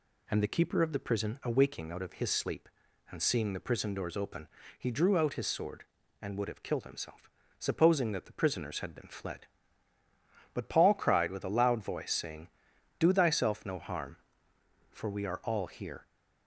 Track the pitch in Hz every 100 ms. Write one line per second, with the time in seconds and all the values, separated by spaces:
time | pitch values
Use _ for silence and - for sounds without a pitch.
0 | _ _ - 107 104 - 165 185 165 151
1 | - 110 107 127 123 117 143 - 80 87
2 | 92 - 120 - 92 80 - _ _ _
3 | - 90 - 120 107 95 - 120 107 98
4 | 87 101 101 76 80 - - - 127 120
5 | 185 185 156 - 110 - 80 - - _
6 | _ _ 104 98 101 - - 143 - -
7 | - - - _ _ _ - - 165 156
8 | 117 98 - - 151 104 76 - 90 78
9 | - - 92 73 - _ _ _ _ _
10 | _ _ _ - - - 113 160 185 208
11 | - 92 85 95 92 107 123 120 101 87
12 | - - 82 78 - _ _ _ _ _
13 | 175 190 170 151 117 107 101 92 - 87
14 | 71 - _ _ _ _ _ _ _ -
15 | 107 101 98 87 - 110 90 - 92 71
16 | _ _ _ _